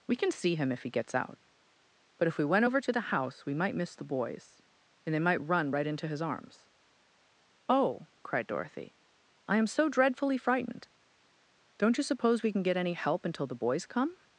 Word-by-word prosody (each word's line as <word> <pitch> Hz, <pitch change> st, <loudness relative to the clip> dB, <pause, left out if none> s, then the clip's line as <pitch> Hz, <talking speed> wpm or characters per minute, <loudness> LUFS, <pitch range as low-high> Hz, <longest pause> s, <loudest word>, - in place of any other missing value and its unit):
We 245 Hz, -, +2 dB
can 370 Hz, +8 st, +1 dB
see 175 Hz, -, 0 dB
him 140 Hz, -5 st, 0 dB
if 125 Hz, 0 st, -5 dB
he 125 Hz, -, -5 dB
gets -, -, -3 dB
out, -, -, -2 dB, 0.8 s
but 170 Hz, -, +3 dB
if 165 Hz, -, -2 dB
we 155 Hz, -, +2 dB
went 195 Hz, +9 st, +5 dB
over 255 Hz, +3 st, +4 dB
to 245 Hz, -1 st, -1 dB
the 240 Hz, -3 st, -2 dB
house 130 Hz, -1 st, -2 dB
we 140 Hz, -, -3 dB
might 180 Hz, +7 st, 0 dB
miss 175 Hz, -1 st, -4 dB
the -, -, -11 dB
boys, 140 Hz, -2 st, -6 dB, 0.4 s
and 160 Hz, -, -2 dB
they 155 Hz, -, +2 dB
might 175 Hz, -2 st, +3 dB
run 165 Hz, -2 st, +1 dB
right 145 Hz, +2 st, 0 dB
into 150 Hz, +1 st, -4 dB
his 150 Hz, +1 st, -5 dB
arms." 165 Hz, -, -6 dB, 1.0 s
"Oh," 265 Hz, +2 st, +3 dB
cried -, -, -2 dB
Dorothy. -, -, -7 dB, 0.5 s
"I -, -, +3 dB
am 220 Hz, +1 st, +4 dB
so 300 Hz, +8 st, +2 dB
dreadfully 270 Hz, 0 st, +3 dB
frightened. 245 Hz, -1 st, -1 dB, 0.9 s
Don't 225 Hz, +4 st, +4 dB
you 290 Hz, -, +2 dB
suppose 235 Hz, -5 st, +2 dB
we 225 Hz, -, +2 dB
can 200 Hz, -2 st, 0 dB
get 185 Hz, -1 st, +2 dB
any 180 Hz, -1 st, 0 dB
help 175 Hz, +1 st, -1 dB
until 155 Hz, -5 st, -3 dB
the 125 Hz, -3 st, -10 dB
boys 125 Hz, +9 st, 0 dB
come?" 275 Hz, +9 st, -2 dB
180 Hz, 205 wpm, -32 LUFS, 155-245 Hz, 1.0 s, went